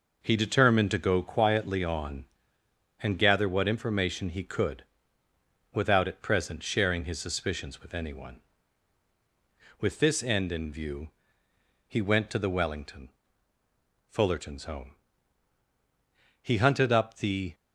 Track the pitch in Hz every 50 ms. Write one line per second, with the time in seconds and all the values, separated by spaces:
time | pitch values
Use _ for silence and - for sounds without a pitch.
0 | _ _ _ _ _ - 117 104 110 101 - 139 131 123 113 110 104 92 107 92
1 | - 98 92 92 90 - - 123 110 107 107 110 104 101 95 95 90 82 82 78
2 | 73 73 71 69 67 _ _ _ _ _ _ _ _ _ _ _ _ _ _ _
3 | - 107 95 85 104 101 101 95 104 95 90 98 95 98 87 - - 120 107 101
4 | 92 90 - - 98 90 80 95 90 _ - - 104 80 67 - - _ _ _
5 | _ _ _ _ _ _ _ _ _ _ _ _ _ _ - 107 101 - 101 95
6 | 90 92 - _ - - 110 92 80 - 85 80 - - - 117 101 92 90 85
7 | 76 80 82 - - 90 - - - 98 87 - - 69 - - - 82 - 85
8 | 80 78 69 67 67 64 62 - _ _ _ _ _ _ _ _ _ _ _ _
9 | _ _ _ _ _ _ _ _ _ _ _ _ _ - - _ - 98 - -
10 | 147 156 147 - 120 127 110 98 95 87 87 82 80 78 71 78 78 76 71 71
11 | 78 78 _ _ _ _ _ _ _ _ _ _ _ _ _ _ _ _ - 120
12 | 98 95 107 107 101 - - 110 98 98 90 90 85 78 76 73 73 - - 71
13 | 67 - _ _ _ _ _ _ _ _ _ _ _ _ _ _ _ _ _ _
14 | _ _ - - 107 92 87 78 - - 71 71 - - 78 69 65 67 - _
15 | _ _ _ _ _ _ _ _ _ _ _ _ _ _ _ _ _ _ _ _
16 | _ _ _ _ _ _ _ _ _ - 123 101 120 139 135 - 135 117 120 113
17 | 110 - - - - 101 98 95 95 85 78 _ _ _